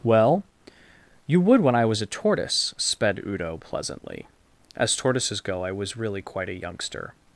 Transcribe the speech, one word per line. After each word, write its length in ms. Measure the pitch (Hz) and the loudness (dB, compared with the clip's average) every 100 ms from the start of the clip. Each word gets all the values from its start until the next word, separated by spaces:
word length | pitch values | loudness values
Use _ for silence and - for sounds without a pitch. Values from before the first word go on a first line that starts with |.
"Well, 400 | 117 110 113 180 - _ - _ - - _ _ - | 6 6 6 4 -2 _ -20 _ -20 -20 _ _ 2
you 120 | 180 | 4
would 200 | 185 262 | 6 6
when 140 | 143 | 6
I 100 | 120 | 4
was 160 | 113 107 | 4 2
a 40 | |
tortoise," 680 | 107 - 214 190 - - - - | -4 -2 0 0 0 -2 -2 -4
sped 440 | - - 107 95 | -4 0 0 0
Udo 320 | - 98 85 82 | -6 -4 -6 -8
pleasantly. 680 | - - - - - - - _ _ _ _ | -8 -8 -6 -10 -12 -14 -14 _ _ _ _
"As 200 | - 117 | -4 -2
tortoises 440 | - 131 127 - 104 | 0 0 0 -2 -6
go 220 | - 92 | -6 -6
I 80 | 92 | -4
was 260 | 98 101 113 | -6 -6 -6
really 240 | 113 98 | -6 -6
quite 280 | - 95 92 | -8 -8 -6
a 100 | 92 | -8
youngster. 540 | 87 87 - - 50 _ _ | -10 -10 -10 -10 -12 _ _